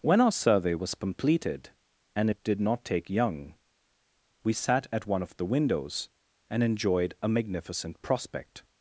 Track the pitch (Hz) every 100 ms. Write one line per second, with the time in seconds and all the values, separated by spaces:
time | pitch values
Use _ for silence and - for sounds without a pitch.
0 | 120 202 247 - - 101 87 85 90 -
1 | 98 - 139 165 - 69 - _ _ _
2 | _ 104 110 104 113 101 104 120 - 87
3 | - 98 120 76 71 - _ _ _ _
4 | _ _ _ _ 110 113 - 127 - 110
5 | 104 95 92 - 90 135 147 82 69 -
6 | - _ _ _ _ 113 117 107 104 90
7 | 90 - 110 113 113 90 - 90 85 -
8 | - 127 - 67 - - _ _